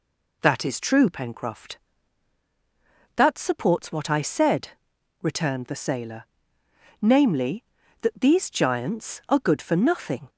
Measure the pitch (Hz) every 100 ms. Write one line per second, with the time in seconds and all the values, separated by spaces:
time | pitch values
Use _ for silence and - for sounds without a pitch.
0 | _ _ _ _ 160 135 147 - - 277
1 | 254 - 120 113 120 110 - - _ _
2 | _ _ _ _ _ _ _ _ _ _
3 | _ - 240 - - 339 196 170 - 156
4 | 147 151 143 - 311 151 - _ _ _
5 | _ _ 160 - 156 131 123 143 - 127
6 | 117 113 - _ _ _ _ _ _ _
7 | 214 269 277 143 127 202 _ _ _ _
8 | - - 254 349 - - 139 123 127 214
9 | - - - 190 - 147 - 170 254 349
10 | - 127 127